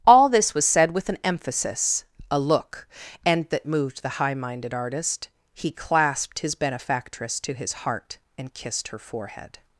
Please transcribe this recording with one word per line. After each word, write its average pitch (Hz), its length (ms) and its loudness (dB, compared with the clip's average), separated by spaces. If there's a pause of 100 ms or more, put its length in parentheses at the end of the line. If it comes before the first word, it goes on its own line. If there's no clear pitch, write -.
All 254 220 10
this 226 260 2
was 151 100 2
said 165 260 4
with 185 180 -4
an 196 140 -4
emphasis, - 800 -2 (260)
a 143 80 2
look, - 480 0 (360)
and 170 280 2
that - 160 -2
moved 147 360 -2
the - 160 -6
high 139 160 0
minded 123 400 -8
artist; 123 540 -6 (260)
he - 180 -4
clasped - 680 0
his 147 160 -4
benefactress 127 880 -4
to 143 120 -6
his 120 200 -8 (100)
heart - 340 -6 (200)
and 131 160 -12
kissed - 340 -8
her 110 120 -12
forehead. - 600 -12 (200)